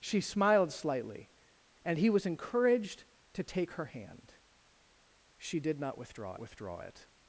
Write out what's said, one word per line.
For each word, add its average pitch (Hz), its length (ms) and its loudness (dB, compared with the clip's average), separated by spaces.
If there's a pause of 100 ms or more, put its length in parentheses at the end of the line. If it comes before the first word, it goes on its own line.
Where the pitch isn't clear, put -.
She - 180 0
smiled 196 520 4
slightly, 110 580 -4 (560)
and 170 140 0
he 208 100 6
was 202 160 4
encouraged 240 760 2 (300)
to 185 100 -6
take 180 300 -2
her 165 120 -6
hand. - 480 -16 (1040)
She - 240 -4
did 151 180 -2
not 139 180 -6
withdraw 107 420 -10
withdraw 98 420 -10
it. - 260 -16 (220)